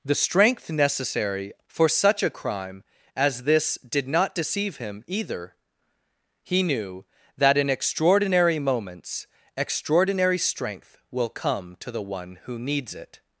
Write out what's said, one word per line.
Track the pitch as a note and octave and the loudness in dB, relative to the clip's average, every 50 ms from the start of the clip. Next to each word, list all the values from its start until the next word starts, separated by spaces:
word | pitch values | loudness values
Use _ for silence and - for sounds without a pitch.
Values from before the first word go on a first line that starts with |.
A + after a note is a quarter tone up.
| _ | _
The | C3+ C#3+ | -2 0
strength | - - - - F#3+ G#3 A#3 B3+ - - - | 0 0 0 4 4 4 4 4 -2 -6 -4
necessary | D#3+ D3+ C#3+ C#3+ - - C3 - - A#2+ G#2+ G2+ G2 G2 G2 G2+ - _ _ | 2 2 2 2 2 -2 -6 -4 -2 -2 -2 0 -2 -2 -4 -8 -10 _ _
for | _ - - E3 | _ 2 2 2
such | D3+ - - - G3+ G#3+ - G3 | 4 4 4 4 4 4 4 -2
a | D#3+ | -2
crime | - - - B2+ G#2 G2 F#2+ F#2+ F#2+ F#2+ - _ _ _ _ _ _ | -2 -2 -4 -4 -2 -2 -6 -8 -10 -14 -18 _ _ _ _ _ _
as | C3 C#3 C#3+ B2+ A#2+ B2 | 0 0 0 0 0 2
this | C#3 D#3 D#3 - - - | 2 2 4 2 -2 -6
did | - - A#2+ - C#3+ C3 | -8 -10 -4 -4 -2 -2
not | B2+ D3 E3 F#3+ - _ | 2 2 2 2 0 _
deceive | - D#3 - - G3+ G3+ G3+ D3+ | -6 -4 -4 -4 -4 -4 -4 -6
him | - A#2+ G#2+ G2+ G#2 - | -6 -8 -8 -8 -10 -8
either. | - F#3 G#3+ G#3+ C3+ A2 F2+ F2 F#2 _ _ _ _ _ _ _ _ _ _ _ _ _ _ _ _ _ _ _ | -6 -4 -4 -4 -4 -6 -6 -6 -12 _ _ _ _ _ _ _ _ _ _ _ _ _ _ _ _ _ _ _
He | - F3+ F#3 F#3 | -2 0 0 2
knew | E3+ C#3 A#2 G#2 F#2+ F#2 F#2+ - _ _ _ _ _ _ | 2 0 -2 -2 -6 -8 -12 -14 _ _ _ _ _ _
that | - C3+ C3+ C#3 | 2 4 4 6
in | C#3+ C#3+ C#3 | 4 2 2
extraordinary | C3+ - - - - - D#3 E3+ G3 G3+ G3+ G3 F#3+ F3+ F3 E3+ E3 D3+ | 0 0 -2 -6 -2 2 4 4 6 4 4 2 2 4 4 4 2 0
moments | C#3+ C#3 C3 A#2+ G#2 F#2+ F2+ F2 _ - - - - _ _ _ _ _ _ | 0 0 0 0 -2 -6 -12 -14 _ -12 -12 -12 -12 _ _ _ _ _ _
extraordinary | C3+ C3 - - - - - D3+ E3+ F#3 F#3 G3 F#3+ F#3 F#3 F3+ | -8 -6 -4 -6 -8 0 2 4 4 4 4 2 2 2 2 2
strength | F3 - - - - B2+ A2 G2+ F2 _ _ _ _ _ _ | 0 -2 -4 -2 -4 -6 -6 -6 -8 _ _ _ _ _ _
will | - B2+ A#2+ A2+ | -2 -2 -2 -2
come | _ - - D#3 B2+ G2+ F2+ F2 F2+ _ | _ -2 -2 0 0 0 -4 -10 -14 _
to | - C3 | -12 -6
the | A2+ A2+ | -6 -6
one | G2+ G2 G2 F#2 F2+ F2+ F#2 F2 - | -4 -4 -6 -6 -6 -10 -14 -14 -10
who | - B2 | -10 -8
needs | A#2 A#2+ C3+ D3 C#3+ B2+ G2+ F2 | -6 -4 -2 -2 -2 -4 -6 -12
it. | E2 E2 _ - - _ _ _ _ | -12 -12 _ -18 -20 _ _ _ _